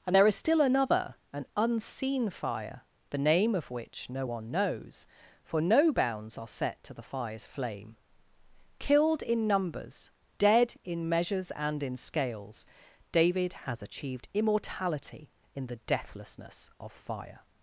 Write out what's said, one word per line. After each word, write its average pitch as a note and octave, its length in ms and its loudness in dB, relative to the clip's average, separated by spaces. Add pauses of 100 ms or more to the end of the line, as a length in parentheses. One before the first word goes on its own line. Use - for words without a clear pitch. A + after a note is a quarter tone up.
And F#3 100 6
there G3 120 10
is G#3+ 80 6
still D#4+ 260 4
another, C4 540 2 (180)
an D3 120 -6 (120)
unseen A#3 720 0
fire, A#2+ 540 -6 (280)
the - 60 -2
name F3 380 4
of D#3+ 160 -4
which - 380 -10
no C3 160 -4
one A#2 280 -6
knows, C3 560 -4 (360)
for - 180 -2
no A#3+ 340 6
bounds A2 460 -2
are A2+ 100 -10
set - 360 -4
to A#2+ 100 -12
the A#2 80 -12
fire's A2+ 440 -6
flame A2 500 -6 (840)
Killed D4+ 420 4
in A3+ 260 0
numbers, F#3+ 600 -2 (280)
dead A3+ 360 6 (100)
in E3+ 240 -4
measures F3 480 0
and D3+ 260 -2
in B2+ 140 -4
scales, A2 720 -4 (480)
David F3+ 400 4 (120)
has B2 160 -4
achieved B2+ 520 -8
immortality G3+ 960 -2 (240)
in C3 140 -4
the A#2+ 180 -8
deathlessness - 840 -4 (120)
of G#2+ 100 -12
fire. G2+ 520 -10 (200)